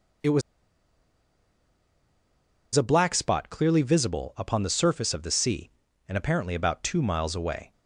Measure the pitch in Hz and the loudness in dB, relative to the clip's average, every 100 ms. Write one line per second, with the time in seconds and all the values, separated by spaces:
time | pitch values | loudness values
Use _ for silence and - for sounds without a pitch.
0 | _ _ 147 147 - _ _ _ _ _ | _ _ 0 0 -2 _ _ _ _ _
1 | _ _ _ _ _ _ _ _ _ _ | _ _ _ _ _ _ _ _ _ _
2 | _ _ _ _ _ _ _ 143 120 156 | _ _ _ _ _ _ _ 0 4 4
3 | 180 - - 82 - - 156 165 127 165 | 4 0 0 -2 -4 -2 2 4 4 2
4 | 117 78 65 - - 110 95 - 170 - | 2 -4 -8 -10 -2 -2 0 2 0 0
5 | 117 80 76 - 131 95 - _ _ _ | -4 -4 -4 -2 0 -2 -8 _ _ _
6 | - 95 - 165 90 87 87 76 - 175 | -6 -4 -2 -2 -2 0 0 -2 -2 0
7 | 120 82 80 87 82 - - _ | 0 0 -2 -2 -4 -6 -10 _